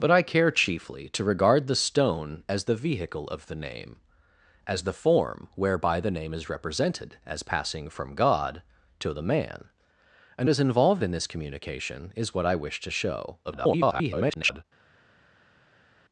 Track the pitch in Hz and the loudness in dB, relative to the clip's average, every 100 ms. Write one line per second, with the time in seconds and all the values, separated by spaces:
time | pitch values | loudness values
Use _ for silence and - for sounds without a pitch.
0 | 135 180 - 160 165 - - 82 - 67 | 6 4 6 4 4 4 0 -2 -6 -14
1 | 69 - 101 95 98 139 135 127 - - | -8 -2 0 6 6 6 4 -2 0 2
2 | 131 80 76 78 - 101 - 113 156 107 | 2 2 -4 -10 -4 -4 0 -2 -2 -4
3 | 85 78 71 - - 78 73 58 - - | -4 -6 -6 -8 -8 -8 -8 -10 -14 -18
4 | _ _ _ _ _ _ - 92 92 - | _ _ _ _ _ _ -6 -2 -2 0
5 | 160 165 67 50 - - 98 92 85 85 | 4 4 2 -6 -14 -2 0 2 2 2
6 | 101 85 80 80 76 73 82 78 160 - | 0 -2 -4 -6 -6 -6 -6 0 -2 -2
7 | - - - 76 - 80 76 80 73 - | -12 -16 -12 -10 -4 -4 -4 -8 -10 -10
8 | 67 71 135 85 69 76 _ _ _ _ | -10 2 4 4 0 -8 _ _ _ _
9 | 95 71 85 147 67 50 - _ _ _ | -6 -4 0 0 -2 -10 -18 _ _ _
10 | _ _ _ - 156 139 135 120 151 196 | _ _ _ -2 2 4 4 6 6 4
11 | 98 85 - 82 76 76 - 65 - 65 | 0 -2 -4 -6 -8 -8 -10 -8 -8 -10
12 | 85 - 113 95 87 90 71 - - - | -10 -6 -4 0 2 0 -2 -8 -6 -4
13 | 101 57 - - - - - 170 135 - | -4 -4 -8 -12 -12 0 2 4 2 2
14 | 147 95 139 - - 78 - _ _ _ | -4 0 -2 -2 -4 -6 -16 _ _ _
15 | _ _ _ _ _ _ _ _ _ _ | _ _ _ _ _ _ _ _ _ _
16 | _ | _